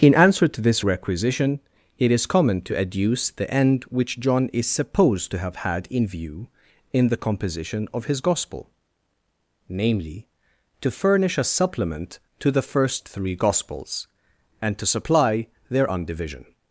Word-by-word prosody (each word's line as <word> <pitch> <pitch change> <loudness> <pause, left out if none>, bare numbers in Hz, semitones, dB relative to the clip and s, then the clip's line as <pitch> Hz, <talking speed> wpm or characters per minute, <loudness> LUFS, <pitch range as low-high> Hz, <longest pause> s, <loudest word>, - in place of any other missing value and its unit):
In 145 -2 +10
answer 180 +1 +7
to 130 - -8
this 115 -1 +3
requisition, 115 +9 0 0.4
it 125 -3 +3
is 120 -1 +3
common 135 - +3
to - - -4
adduce 100 +6 0
the - - -6
end 135 -1 +4
which 125 -1 -2
John 130 0 +2
is 120 0 -1
supposed 120 - +2
to 95 - -4
have 90 0 -7
had 85 +1 -4
in 120 -3 +1
view 85 +3 -10 0.5
in 125 -2 +4
the 120 - 0
composition 100 -1 -4
of 120 - -5
his 145 -2 -1
gospel: 175 -1 -2 1.0
namely, 95 -4 -2 0.5
to - - 0
furnish 195 -2 +2
a - - +2
supplement 85 - -1 0.2
to - - +2
the 135 -1 +2
first 135 0 -1
three 95 -2 -5
gospels, - - -1 0.6
and 105 -1 -2
to 110 - -6
supply 115 -4 +3 0.2
their 135 +2 +2
undivision. 85 -4 -6
120 Hz, 150 wpm, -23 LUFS, 95-135 Hz, 1.0 s, In